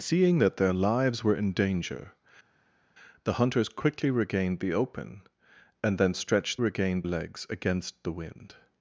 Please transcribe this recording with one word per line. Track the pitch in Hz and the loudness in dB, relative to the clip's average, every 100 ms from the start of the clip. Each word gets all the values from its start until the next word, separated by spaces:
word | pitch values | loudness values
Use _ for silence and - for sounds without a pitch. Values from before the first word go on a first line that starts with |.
Seeing | - 175 180 175 | 0 4 4 6
that | 98 - | 4 4
their | 95 | 2
lives | 92 98 120 131 120 | 4 2 2 0 0
were | 113 | 0
in | 90 104 | 2 0
danger, | 90 98 92 80 67 - _ _ - _ _ _ _ _ _ - _ | 0 0 0 -4 -8 -12 _ _ -20 _ _ _ _ _ _ -20 _
the | - | -4
hunters | 104 123 123 107 | 0 0 0 -2
quickly | - 151 - 143 | -2 -2 0 -2
regained | 123 104 98 92 90 | 0 0 0 -2 -2
the | 95 | -2
open, | 87 131 - - 101 _ _ _ - _ _ | 0 -2 -6 -14 -16 _ _ _ -20 _ _
and | 110 95 | -2 2
then | 95 | 2
stretched | 90 - 107 - - | 0 0 0 0 -2
regained | 117 98 95 92 | -2 0 0 0
legs | 87 85 85 - - | -2 -4 -6 -12 -10
against | 104 98 92 - _ | -4 -2 -2 -6 _
the | 90 | -10
wind. | 85 80 - - - _ _ | -8 -12 -16 -20 -20 _ _